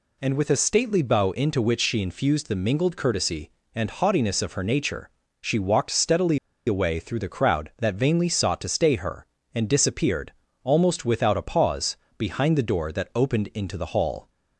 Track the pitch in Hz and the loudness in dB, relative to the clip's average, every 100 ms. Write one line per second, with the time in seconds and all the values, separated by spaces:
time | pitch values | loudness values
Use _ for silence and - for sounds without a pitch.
0 | _ _ 135 135 151 139 - 208 247 202 | _ _ -2 -2 2 2 4 2 2 0
1 | 120 113 95 101 147 147 110 117 - 110 | 2 2 2 0 0 2 0 0 0 0
2 | 92 - 135 147 - 95 98 147 180 - | -2 -2 0 0 -2 -2 0 0 0 0
3 | 127 101 - 80 78 _ _ 117 104 - | -2 0 -2 -6 -10 _ _ -6 -6 0
4 | 185 190 107 - 92 - 95 139 - - | 0 2 0 -2 -4 -4 -2 -2 -2 -8
5 | - _ _ _ - 117 95 110 - - | -12 _ _ _ -4 -2 2 2 2 -4
6 | - 165 180 147 _ _ - 95 87 82 | 0 2 2 0 _ _ -4 0 0 -2
7 | - 113 98 - 131 80 78 _ 113 95 | -4 -6 -6 0 2 2 -4 _ -4 0
8 | 135 170 175 - 101 85 92 - 160 110 | 0 2 0 0 -2 -2 -6 0 2 2
9 | 90 71 - _ _ 120 107 139 135 - | -4 -8 -18 _ _ -4 0 2 0 0
10 | 147 80 - _ _ _ 123 156 180 165 | -2 -2 -6 _ _ _ 0 4 4 2
11 | 117 113 113 92 - 170 113 69 - - | -2 2 2 0 0 0 2 0 -6 -8
12 | _ _ 104 - 147 151 110 92 78 90 | _ _ -4 0 2 2 2 -2 -2 -6
13 | - 117 135 113 101 107 98 87 82 107 | -4 0 0 0 -2 -6 -6 -6 -2 -2
14 | 80 53 - _ _ | -2 -4 -14 _ _